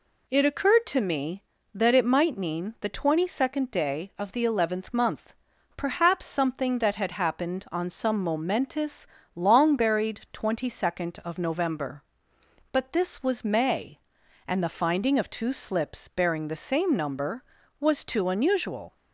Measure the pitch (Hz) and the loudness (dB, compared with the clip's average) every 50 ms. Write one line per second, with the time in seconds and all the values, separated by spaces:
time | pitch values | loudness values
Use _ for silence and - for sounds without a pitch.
0 | _ _ _ _ _ _ 262 277 269 285 285 - - 392 453 466 466 - - 269 | _ _ _ _ _ _ 2 2 2 2 0 2 4 6 6 6 4 2 0 0
1 | 208 180 165 143 139 156 180 196 _ _ _ _ _ _ - 190 220 233 240 262 | 2 2 0 -2 -2 -4 -6 -8 _ _ _ _ _ _ -2 2 2 6 6 4
2 | 202 240 254 277 320 349 - 190 190 160 156 165 175 214 226 _ - - - - | 4 4 4 4 4 2 0 -2 -4 -2 -2 -4 -4 -6 -8 _ -8 -8 -6 -2
3 | - 285 302 330 359 349 - - 269 254 - 285 269 254 - 185 151 143 139 151 | 0 2 2 2 2 0 0 -2 -2 -2 0 -2 -4 0 0 0 0 0 -2 -4
4 | 180 196 _ - 202 196 - 247 233 233 220 196 170 160 180 185 185 - - 240 | -6 -10 _ -10 -10 -6 -4 -2 0 0 2 2 0 0 0 -6 -6 -4 0 0
5 | 247 220 151 - _ - - _ _ _ _ _ _ _ _ - - 269 240 - | 0 0 0 -4 _ -20 -20 _ _ _ _ _ _ _ _ -6 -4 -4 0 2
6 | 339 349 381 - - - - - 269 262 - - 262 254 254 240 233 208 202 202 | 4 4 4 2 -4 -4 0 0 0 0 0 -2 -2 -2 0 2 0 0 0 0
7 | 208 180 - - 185 165 - - 180 175 180 190 - - - 175 175 180 - - | -4 -4 -2 -2 -2 -2 0 -2 -4 -4 -4 -6 -6 -6 -4 -4 -4 -4 -6 -2
8 | - 220 214 208 185 175 160 156 156 175 202 240 269 262 - 311 302 294 - - | 0 0 2 2 0 0 -2 -2 -2 0 0 0 0 -2 -2 -4 -4 -4 -6 -12
9 | - _ - - _ _ _ 175 175 196 220 262 302 311 294 240 233 220 214 214 | -18 _ -20 -20 _ _ _ -2 4 6 6 8 8 6 4 4 2 2 2 2
10 | 214 220 214 - - _ - - - 214 226 220 - 247 - - - 175 - - | 0 -2 -4 -8 -14 _ -12 -4 -2 -2 -2 -2 -4 -6 -4 -2 -2 -2 -2 -2
11 | 175 175 - - - 175 160 180 175 165 160 170 175 165 160 147 147 - - 143 | -6 -6 -6 -8 -10 -8 -6 -4 -2 -2 0 0 -2 -2 -2 -4 -6 -8 -8 -14
12 | _ _ _ _ _ _ _ _ _ _ _ _ _ _ - 262 254 _ - 339 | _ _ _ _ _ _ _ _ _ _ _ _ _ _ -2 -2 -2 _ -2 0
13 | 359 - - - - 254 254 233 - 208 202 226 254 269 185 117 - - 147 _ | 0 0 -4 -4 -2 -2 -2 0 -2 0 2 2 2 2 0 -2 -4 -10 -16 _
14 | _ _ _ _ _ _ _ _ _ - 175 190 175 160 - - 180 165 175 185 | _ _ _ _ _ _ _ _ _ -4 -2 0 -2 -2 -2 -2 0 0 0 2
15 | 202 262 277 254 190 - - - 226 240 269 - - - 190 175 147 - - - | 2 2 2 2 0 -2 -6 -4 -4 -4 -4 -4 -6 -2 -2 -2 -2 -2 -6 -14
16 | - - _ - 180 175 160 156 156 151 156 151 - - 175 202 381 370 285 180 | -14 -8 _ 0 0 0 0 -2 -4 -6 -6 -8 -4 -2 -2 0 2 2 0 0
17 | 151 143 139 131 143 151 220 254 _ _ _ _ _ _ _ _ 285 - 294 - | 0 -2 -4 -4 -4 -4 -6 -8 _ _ _ _ _ _ _ _ 0 0 0 0
18 | - - - 226 180 180 185 202 247 349 403 349 - 208 139 110 90 - _ _ | -2 -2 -2 0 0 0 0 2 2 2 2 0 0 -4 -8 -8 -10 -14 _ _
19 | _ _ | _ _